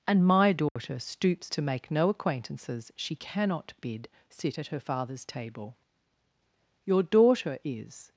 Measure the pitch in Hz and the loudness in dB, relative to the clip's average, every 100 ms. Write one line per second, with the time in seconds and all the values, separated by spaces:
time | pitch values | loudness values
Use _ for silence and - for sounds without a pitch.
0 | - 202 180 190 202 160 151 120 - 131 | 4 4 6 6 4 2 -2 -4 -8 -10
1 | - - 180 175 - - 143 131 - 151 | -10 0 0 0 -6 -4 -4 -4 -2 2
2 | 175 208 180 135 - 139 - 120 - - | 2 2 -4 -4 -8 -12 -8 -10 -10 -14
3 | - 156 - 196 208 160 - - 127 110 | -10 -10 -6 -2 -2 -2 -8 -12 -10 -8
4 | 120 _ _ - 156 143 143 147 - 131 | -12 _ _ -6 -6 -4 -8 -8 -4 -4
5 | 127 131 - 131 113 113 107 120 _ _ | -6 -10 -12 -12 -12 -12 -14 -14 _ _
6 | _ _ _ _ _ _ _ _ - 190 | _ _ _ _ _ _ _ _ 0 0
7 | 180 214 233 247 165 131 147 117 107 - | 4 6 8 6 -2 -6 -6 -8 -12 -18
8 | - | -20